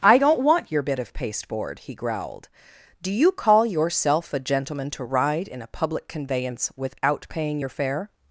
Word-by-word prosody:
"'I 215 +5 +10
don't 285 +3 +5
want 310 - +3
your 150 -1 +2
bit 135 -1 -2
of 125 -5 -6
pasteboard,' 105 - -5
he - - -11
growled. - - -6 0.5
'Do 190 - -2
you 290 - +5
call 225 - +5
yourself 160 -3 +1
a 140 - 0
gentleman 135 +1 -2
to 145 - -7
ride 145 +7 0
in 125 -8 -11
a 115 - -12
public 160 +5 -4
conveyance 130 -5 -3
without 135 +2 -1
paying 150 -2 -3
your 135 -2 -3
fare?' 145 +9 -3
150 Hz, 180 wpm, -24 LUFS, 135-190 Hz, 0.5 s, I